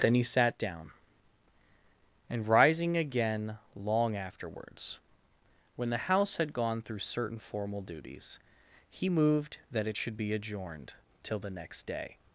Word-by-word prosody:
Then 115 - +6
he 125 - +5
sat 120 -1 +6
down. 85 -7 -5 1.4
And 115 -3 -3
rising 160 +9 +7
again 110 -8 0 0.2
long 110 +3 +1
afterwards, 95 -2 -7 0.8
when 120 -1 -2
the 120 - +1
House 190 +8 +3
had 160 -3 0
gone 115 -1 -1
through 110 -1 -8
certain 115 +2 -2
formal 100 -2 -6
duties, 85 -5 -9 0.5
he 190 - -2
moved 150 -4 +3
that 110 -3 -1
it 110 -1 -2
should 110 0 -3
be 105 -1 -2
adjourned 95 - -6 0.3
till 110 -2 -3
the 100 - -7
next 85 -3 -5
day. - - -6
110 Hz, 140 wpm, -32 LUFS, 105-125 Hz, 1.4 s, rising